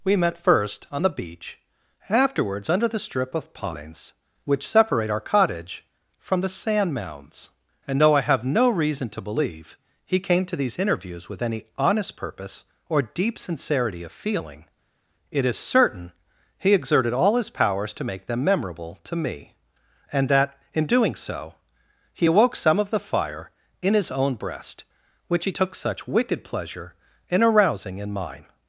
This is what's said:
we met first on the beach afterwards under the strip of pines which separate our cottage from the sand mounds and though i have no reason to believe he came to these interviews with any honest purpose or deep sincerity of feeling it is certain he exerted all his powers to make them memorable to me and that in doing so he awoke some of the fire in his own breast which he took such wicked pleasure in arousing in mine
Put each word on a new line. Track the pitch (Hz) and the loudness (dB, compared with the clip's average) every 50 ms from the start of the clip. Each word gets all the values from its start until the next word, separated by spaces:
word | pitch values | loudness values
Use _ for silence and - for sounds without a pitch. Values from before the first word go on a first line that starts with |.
| - | 2
we | 190 202 | 2 2
met | 185 175 170 - | 4 2 0 0
first | - - 190 160 113 104 104 - - - _ | 2 4 4 4 4 4 0 -4 -10 -10 _
on | 143 143 175 | -4 0 0
the | 185 | 0
beach | 147 - 95 82 85 - - - - _ _ _ _ _ _ _ _ _ _ - | 0 0 -8 -8 -10 -12 -12 -14 -14 _ _ _ _ _ _ _ _ _ _ 2
afterwards | 190 240 269 269 - - 120 101 98 101 101 - | 2 4 4 4 2 0 0 0 0 -2 0 0
under | 165 208 233 | 2 2 2
the | 226 - - | 0 0 -4
strip | - - - 127 131 127 - | -6 -4 -2 -2 -2 0 -2
of | 160 143 - _ | -6 -6 -6 _
pines | - - 92 80 76 73 80 80 - - - _ _ _ _ _ _ _ | -6 -4 -4 -4 -4 -8 -12 -10 -12 -12 -12 _ _ _ _ _ _ _
which | 139 143 - - | 0 0 0 0
separate | - - 220 220 - 143 117 110 107 | 2 4 4 4 4 2 0 2 0
our | 107 107 | -2 -2
cottage | - - - 208 190 135 92 85 85 - - - _ _ _ _ _ _ _ | -2 2 4 4 4 4 0 -6 -8 -10 -14 -16 _ _ _ _ _ _ _
from | _ _ - 190 180 | _ _ -2 0 0
the | 185 185 | 0 -2
sand | - - - 220 214 214 202 180 143 | -4 -4 -2 0 0 2 0 0 0
mounds | 117 95 82 76 71 71 76 - - - - _ _ _ _ _ _ _ | -2 -4 -4 -8 -10 -14 -14 -12 -12 -12 -14 _ _ _ _ _ _ _
and | - 135 139 | -2 2 6
though | 151 156 151 | 6 6 6
i | 143 | 6
have | 117 151 139 120 117 | 6 4 2 2 2
no | 127 147 214 254 247 | 0 2 4 4 4
reason | 220 175 151 151 147 135 135 107 | 4 2 0 0 0 -2 -4 -6
to | - 113 | -6 -6
believe | 98 104 107 139 151 104 80 80 82 - - _ _ _ _ _ _ | -6 -2 0 0 0 -2 -4 -10 -16 -18 -20 _ _ _ _ _ _
he | _ 180 185 | _ -2 -2
came | 185 - 175 180 185 | 0 2 0 0 2
to | 180 - | -2 -2
these | 139 139 123 - - | -2 -2 -2 -2 -2
interviews | 196 214 160 92 - 90 87 87 - - | 0 0 -2 -2 -4 -8 -10 -10 -8 -10
with | 104 90 | -4 -2
any | 120 113 113 110 - _ _ | -2 -2 -2 -4 -8 _ _
honest | - 135 160 208 220 196 - - | 0 0 2 2 0 -2 -4 -6
purpose | - 98 82 - - 95 98 - - - _ _ _ _ _ | -6 -8 -8 -6 -8 -10 -10 -10 -14 -16 _ _ _ _ _
or | 165 147 | 0 0
deep | 123 107 _ 160 196 226 226 | 0 0 _ -2 -2 -2 -2
sincerity | - - - 170 131 - - 151 131 123 110 90 85 87 | -4 -6 -6 -4 -6 -2 0 0 0 0 0 -2 -6 -10
of | 80 | -12
feeling | - - - 208 220 180 85 78 71 76 78 _ _ _ _ _ _ _ _ _ _ _ _ _ | -14 -6 -4 -2 -2 -2 -4 -6 -14 -16 -18 _ _ _ _ _ _ _ _ _ _ _ _ _
it | - 143 127 | -2 0 0
is | 127 120 - | 0 0 -2
certain | - - - 254 254 180 - 92 87 85 _ _ _ _ _ _ _ _ _ | -4 -4 0 0 0 0 0 -8 -12 -12 _ _ _ _ _ _ _ _ _
he | _ - 190 | _ 2 2
exerted | 208 180 131 - 156 135 120 120 | 2 2 2 2 2 2 2 2
all | 117 127 156 196 226 | 0 2 2 2 2
his | 247 214 - | 2 -2 -4
powers | - - 123 104 95 98 104 104 - | 0 0 2 2 2 0 -4 -6 -6
to | - 139 | -6 -6
make | 117 95 92 _ | -6 -6 -6 _
them | - 120 120 | -4 -4 0
memorable | 139 180 196 160 110 90 85 87 82 82 98 _ | 2 2 2 0 0 -6 -6 -8 -10 -10 -10 _
to | _ - 170 | _ -6 -6
me | 170 160 123 82 71 69 - _ _ _ _ _ _ _ _ _ _ _ _ | -4 -4 -4 -6 -8 -12 -20 _ _ _ _ _ _ _ _ _ _ _ _
and | - 139 135 127 | -2 -2 2 4
that | 143 135 139 139 - _ _ _ | 4 2 2 0 -4 _ _ _
in | - 160 156 | -2 -2 0
doing | 147 233 254 233 160 - | 2 2 2 2 2 0
so | - - - 90 71 76 80 - _ _ _ _ _ _ _ _ _ _ _ | -4 -8 -6 -6 -8 -8 -12 -16 _ _ _ _ _ _ _ _ _ _ _
he | _ - 170 | _ 0 2
awoke | 165 165 196 233 240 - | 4 6 6 4 4 2
some | - - 160 160 196 | 2 2 2 4 4
of | 208 185 | 0 0
the | - 208 | -2 -4
fire | - - - 104 80 76 76 78 85 - _ _ _ _ _ _ | -2 -2 -2 -2 -2 -2 -6 -10 -12 -14 _ _ _ _ _ _
in | - 190 214 | -2 2 2
his | 214 180 - | 2 0 0
own | 131 135 135 143 127 | -2 0 0 0 0
breast | 110 101 90 73 - - - - - - _ _ _ _ _ _ _ _ | -2 -6 -6 -6 -6 -8 -10 -10 -10 -14 _ _ _ _ _ _ _ _
which | _ 170 170 - | _ -2 0 0
he | 196 | -2
took | 185 - 190 190 - | -2 -2 -2 -2 -2
such | - - 113 95 - - | -4 -4 -4 -4 -4 -8
wicked | - 139 220 247 - 165 113 - | -2 0 0 0 0 -4 -4 -4
pleasure | - - 98 85 85 - 110 95 87 _ _ _ _ _ _ _ _ | -6 -6 -6 -6 -6 -10 -12 -12 -14 _ _ _ _ _ _ _ _
in | 170 196 | 0 2
arousing | 233 226 220 214 202 160 113 98 - 101 95 | 4 4 6 4 4 4 0 -2 -6 -8 -6
in | 98 104 104 | -6 -6 -4
mine | 101 98 90 73 65 69 76 _ _ _ _ | -4 -4 -4 -6 -8 -14 -18 _ _ _ _